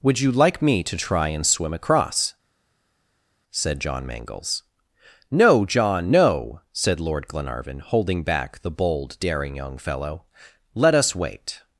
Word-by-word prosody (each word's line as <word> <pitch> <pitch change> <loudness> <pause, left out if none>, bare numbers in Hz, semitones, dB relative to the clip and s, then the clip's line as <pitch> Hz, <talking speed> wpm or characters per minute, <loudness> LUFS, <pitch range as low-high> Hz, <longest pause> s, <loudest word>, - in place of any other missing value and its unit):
"Would 135 -2 +3
you 135 -1 +3
like 150 +8 +4
me 140 -11 +3
to - - -5
try 75 - -1
and 75 0 -4
swim 80 -1 +3
across?" 85 - +1 1.2
said 70 -2 -2
John 65 -3 -5
Mangles. - - -6 0.7
"No, 100 - +6
John, 95 -6 +1
no!" - - +3
said - - 0
Lord 80 -4 -5
Glenarvan, 70 -2 -9
holding 95 -3 -1
back - - -3
the 85 - -6
bold, 80 -4 -3
daring 70 -6 -4
young 65 -1 -11
fellow, 75 +4 -7 0.5
"let 160 0 +5
us 145 -4 +4
wait." - - -7
80 Hz, 140 wpm, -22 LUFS, 70-100 Hz, 1.2 s, No